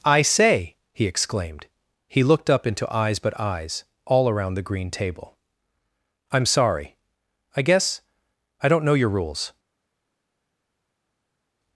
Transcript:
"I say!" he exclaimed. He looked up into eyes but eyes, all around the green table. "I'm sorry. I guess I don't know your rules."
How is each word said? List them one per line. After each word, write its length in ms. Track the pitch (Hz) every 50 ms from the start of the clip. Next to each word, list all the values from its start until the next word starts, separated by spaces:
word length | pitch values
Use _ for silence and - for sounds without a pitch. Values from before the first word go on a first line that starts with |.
| -
"I 180 | 151 143 151
say!" 540 | 143 - - - 220 226 185 107 87 - _ _ _ _ _
he 120 | - 113
exclaimed. 600 | 95 - - - - - 104 87 82 78 73 - _ _ _ _ _ _ _ _
He 160 | _ - 135 127
looked 260 | 131 160 151 - -
up 160 | 143 123 -
into 260 | 120 104 - 123 - 113
eyes 260 | 113 110 107 104 -
but 200 | - 110 - -
eyes, 440 | 110 104 92 82 80 80 - - - _ _ _ _
all 220 | - 131 131 131
around 280 | 120 107 104 98 95 92
the 60 | 98
green 300 | 92 - 101 92 92 90
table. 460 | - - 104 92 87 - - - _ _ _ _ _ _ _ _ _ _ _ _ _ _ _ _ _ _ _ _
"I'm 140 | - 131 123
sorry. 500 | - - 143 127 110 87 76 73 - _ _ _ _ _ _ _ _ _ _ _ _ _
I 60 | 143
guess 400 | 135 151 180 190 - - - - _ _ _ _ _ _ _ _ _ _ _ _
I 60 | -
don't 180 | 143 165 165 151
know 80 | 151 147
your 160 | 139 123 107
rules." 440 | 98 98 85 78 73 - - - _ _ _ _ _ _ _ _ _ _ _ _ _ _ _ _ _ _ _ _ _ _ _ _ _ _ _ _ _ _ _ _ _ _ _ _ _ _ _ _ _ _ _ _ _